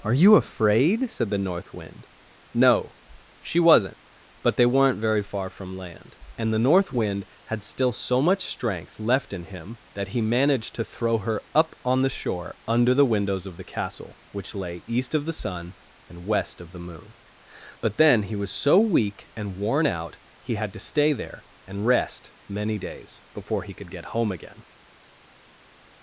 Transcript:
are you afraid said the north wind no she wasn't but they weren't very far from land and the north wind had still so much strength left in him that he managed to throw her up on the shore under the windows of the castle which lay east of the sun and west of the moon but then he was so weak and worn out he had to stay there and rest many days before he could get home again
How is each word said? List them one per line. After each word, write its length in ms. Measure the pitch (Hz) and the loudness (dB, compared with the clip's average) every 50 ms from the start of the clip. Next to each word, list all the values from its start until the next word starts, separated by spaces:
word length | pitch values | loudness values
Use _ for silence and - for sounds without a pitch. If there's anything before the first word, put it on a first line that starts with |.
| - | 0
are 100 | 104 120 | 2 4
you 180 | 135 170 208 214 | 6 8 8 8
afraid 760 | 147 - - - - 110 104 104 113 135 165 208 226 254 233 | 8 6 2 -2 2 4 4 6 6 4 4 2 0 -2 -4
said 180 | - - 120 101 | -2 -2 -2 0
the 80 | 101 | 0
north 380 | 98 98 92 87 87 - - - | 0 0 -2 -2 -4 -6 -8 -12
wind 320 | 90 82 85 85 107 - - - - - - - - - - - | -12 -12 -12 -14 -16 -20 -20 -20 -20 -20 -20 -20 -20 -20 -4 0
no 400 | 117 127 127 117 98 - - - - - - - - - - - - | 4 4 6 4 4 0 -6 -16 -20 -20 -20 -20 -20 -20 -20 -20 -18
she 200 | - - - 170 | -14 -2 0 4
wasn't 380 | 170 170 156 120 98 95 - - - - - - - - _ - | 6 6 6 6 4 0 -10 -14 -20 -20 -20 -20 -20 -20 _ 0
but 160 | - 120 110 | 0 0 4
they 80 | - 123 | 4 2
weren't 340 | 123 120 135 139 135 107 101 | 4 4 4 4 2 2 0
very 220 | 110 110 110 107 | 0 0 0 0
far 300 | 101 - - 101 95 92 | -2 -2 -4 -4 -4 -6
from 260 | - - 98 92 92 | -8 -10 -8 -8 -8
land 400 | 92 92 87 85 - - - - - - - - - | -8 -10 -12 -12 -16 -18 -20 -20 -20 -20 -16 -8 -4
and 120 | 113 113 | -2 0
the 140 | 110 110 117 | 2 2 4
north 260 | 131 160 190 196 - | 4 4 4 4 2
wind 320 | 127 120 110 104 98 101 98 - - - - | -2 0 0 0 -2 -4 -6 -8 -18 -20 -8
had 160 | - 113 110 | -6 -6 -6
still 300 | - - - - 131 123 | -6 -12 -2 0 0 0
so 280 | 120 - - - 127 131 | 0 -4 -2 0 0 2
much 240 | 143 170 196 196 - | 4 2 2 0 -2
strength 560 | - - - - 113 95 85 - - - - | -10 -8 -4 -2 -2 -2 -4 -8 -12 -12 -6
left 320 | 107 110 123 139 - - | 0 0 0 0 0 -4
in 120 | 104 90 85 | -8 -8 -6
him 340 | - 101 90 80 92 117 - - - - | -8 -10 -10 -10 -10 -14 -14 -18 -12 -6
that 140 | 101 98 | -6 -6
he 120 | 98 101 120 | -2 -2 -2
managed 540 | 110 110 117 123 139 147 143 123 110 - - | 0 2 2 2 2 2 0 0 -2 -8 -6
to 100 | - 110 | -6 -6
throw 360 | - - - 120 113 117 110 | -6 -4 -4 0 0 0 0
her 260 | 95 113 110 104 - - - | 0 -2 -4 -4 -6 0 0
up 220 | 151 160 - - _ - | 0 0 0 -4 _ -2
on 160 | 127 127 131 | 0 2 2
the 80 | 131 135 | 2 0
shore 460 | - - - 123 95 87 87 85 - - - | -2 -4 -4 -4 -4 -4 -6 -8 -12 -10 -4
under 280 | - 117 120 120 120 127 | 0 2 4 4 4 4
the 100 | 135 143 | 4 4
windows 400 | 120 110 104 101 95 98 95 90 | 4 4 2 2 0 -2 -2 -4
of 120 | 98 85 | -8 -10
the 60 | 87 90 | -10 -12
castle 540 | - - 107 98 92 - - 85 85 - - - - | -8 -6 -6 -6 -6 -6 -10 -14 -14 -16 -20 -20 -8
which 240 | - 101 95 - - | -8 -8 -8 -6 -6
lay 280 | 101 92 87 87 87 - | -6 -6 -4 -6 -8 -6
east 260 | - 117 123 131 - - | -2 -2 -2 0 0 -2
of 140 | 151 147 | -2 -2
the 120 | 160 160 - | -2 -6 -4
sun 360 | - 104 90 87 85 87 92 - - - - - - - | -4 -4 -4 -6 -8 -10 -14 -16 -20 -20 -20 -20 -18 -14
and 160 | 87 87 87 | -12 -10 -2
west 360 | 98 107 101 92 - - - | 0 0 0 0 -4 -10 -12
of 100 | 90 85 | -14 -10
the 80 | 92 90 | -10 -10
moon 340 | 87 87 85 80 - 104 - - - - _ - - - - - - - - - | -8 -8 -10 -12 -14 -18 -20 -20 -20 -20 _ -20 -20 -20 -20 -20 -20 -20 -12 -4
but 180 | - 110 - | -4 -4 2
then 260 | - 156 156 127 110 104 | 4 4 4 4 2 2
he 120 | 95 110 | -2 -4
was 160 | 101 101 98 | -4 -4 -4
so 280 | - - - 143 160 196 | -4 -2 2 4 4 4
weak 500 | 226 220 190 135 107 101 - - - - - | 4 4 2 2 2 0 -4 -8 -20 -14 -8
and 200 | 113 104 101 95 | -6 -6 -6 -4
worn 300 | 92 101 110 127 151 160 | -2 -2 0 0 2 2
out 320 | 131 90 82 82 80 - - - - - _ | 0 0 -2 -6 -8 -10 -16 -20 -20 -20 _
he 140 | - - 113 | -6 -4 -2
had 180 | 101 110 101 92 | -2 -2 -6 -6
to 60 | 101 | -8
stay 340 | - - - 147 143 156 147 | -10 -2 0 2 2 2 0
there 320 | 107 85 78 - - - - - - - | -2 -4 -8 -10 -14 -16 -20 -20 -20 -14
and 180 | - 98 101 104 | -8 -6 -2 2
rest 460 | 120 123 107 80 - - - - - - - - | 2 2 2 0 -4 -10 -18 -20 -20 -20 -20 -12
many 320 | - 98 104 104 107 110 101 | -8 -6 -4 -2 -2 -4 -4
days 420 | 92 85 78 71 - - - - - - - | -6 -8 -10 -10 -14 -16 -18 -20 -20 -12 -12
before 260 | 104 95 - 110 101 | -12 -4 -4 -4 -4
he 140 | - 101 92 | -4 -6 -10
could 160 | - 101 87 | -10 -12 -10
get 140 | 90 87 78 | -10 -12 -10
home 260 | - - 117 117 107 | -4 -2 -2 0 0
again 320 | 95 82 82 82 - - - - - - - - - - - - _ _ - - - - _ - - _ - _ _ _ - - - _ | -2 -4 -8 -16 -16 -20 -20 -20 -20 -20 -20 -20 -20 -20 -20 -20 _ _ -20 -20 -20 -20 _ -20 -20 _ -20 _ _ _ -20 -20 -20 _